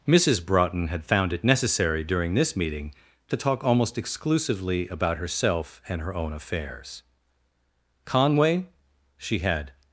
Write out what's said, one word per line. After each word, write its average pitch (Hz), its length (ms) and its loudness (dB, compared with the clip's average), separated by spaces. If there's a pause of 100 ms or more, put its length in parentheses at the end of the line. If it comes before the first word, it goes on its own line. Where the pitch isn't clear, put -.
Missus 147 320 4
Broughton 90 480 2
had 80 180 -6
found 95 260 2
it 85 120 -4
necessary 101 600 2
during 85 300 -2
this 143 220 0
meeting 76 380 -4 (340)
to 135 100 -4
talk 135 260 -2
almost 120 340 2
exclusively 98 880 -2
about 85 300 -2
herself 85 720 -2
and 85 140 -4
her 87 120 -6
own 82 200 -4
affairs. 73 720 -10 (1000)
"Conway," 151 600 2 (500)
she - 220 -4
had 80 340 -2 (200)